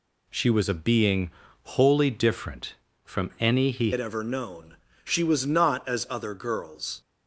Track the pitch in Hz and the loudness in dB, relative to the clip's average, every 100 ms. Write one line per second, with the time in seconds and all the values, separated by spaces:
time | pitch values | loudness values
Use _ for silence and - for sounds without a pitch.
0 | _ _ _ - 123 110 95 82 117 117 | _ _ _ 0 2 2 2 -2 2 2
1 | 104 95 87 - - _ - - 135 147 | 4 2 -2 -10 -20 _ -6 4 4 6
2 | 143 113 117 - - 64 - - _ _ | 2 2 0 0 -10 -10 -14 -18 _ _
3 | - - 92 - 113 127 135 113 117 123 | -8 -4 -4 0 2 2 0 0 -2 -2
4 | 113 110 110 131 110 85 80 - _ _ | -4 -6 -6 -6 -8 -12 -18 -20 _ _
5 | - 170 165 147 135 160 165 131 - 120 | -6 -2 2 0 2 2 2 0 -2 -4
6 | - 120 104 95 120 107 80 78 - - | -4 -6 -6 -8 -4 -4 -6 -12 -12 -12
7 | _ _ | _ _